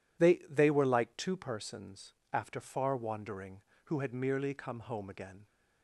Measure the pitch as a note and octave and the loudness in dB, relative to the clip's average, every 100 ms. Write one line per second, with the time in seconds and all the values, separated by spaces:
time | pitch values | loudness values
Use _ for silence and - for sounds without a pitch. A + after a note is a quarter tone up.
0 | _ _ E3+ F3 - D3 D3+ C#3+ C3+ B2 | _ _ 6 6 0 4 6 6 4 4
1 | A#2 - - F#3 C3+ G#2+ - G2+ G2 G2 | 2 -4 -6 -6 -6 -8 -8 -12 -12 -16
2 | - _ _ B2 G#2+ B2+ - C#3 C3+ C3+ | -20 _ _ -4 -4 -10 -8 -2 -2 -2
3 | A2+ G#2+ G#2+ G2 F#2+ F#2+ _ _ _ D3+ | -4 -6 -8 -10 -10 -16 _ _ _ -4
4 | C3+ B2 C3 C3+ C#3 C#3 - A#2+ G#2+ A2+ | -4 -2 -2 0 -2 -6 -10 -10 -8 -8
5 | G2 F#2+ F#2+ F#2+ G#2+ _ _ _ | -8 -12 -14 -16 -20 _ _ _